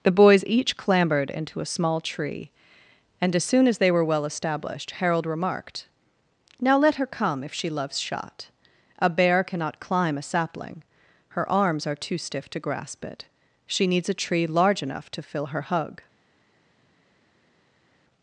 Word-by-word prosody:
The 195 - +5
boys 200 +1 +9
each 245 +5 +2
clambered 165 -8 +2
into 155 -2 -7
a - - -5
small 160 -3 -1
tree, 160 - -6 0.7
and 180 0 +1
as 175 - +3
soon 255 +8 +5
as 235 -5 +2
they 185 -2 +5
were 170 -1 +3
well 155 -2 0
established, 150 -1 -5
Harold 170 -2 0
remarked, 165 +4 -5 0.7
"Now 265 +2 +5
let 300 +1 +5
her 270 - -1
come, 195 - -3
if 150 - -11
she 175 - -3
loves 140 -3 -4
shot. - - -7 0.5
A 180 - +2
bear 180 +2 +4
cannot 175 -5 -6
climb 180 -6 -1
a 140 - -8
sapling. 165 0 -5 0.5
Her - - -4
arms 185 -5 +1
are 150 -1 -3
too 175 +5 -5
stiff 140 -3 -7
to - - -7
grasp - - -7
it; - - -13 0.4
she 195 - +1
needs 180 -1 0
a 200 - 0
tree 170 -2 0
large 180 +4 +3
enough 135 -2 -8
to - - -8
fill - - -6
her - - -5
hug." - - -4
175 Hz, 165 wpm, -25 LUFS, 155-190 Hz, 0.7 s, boys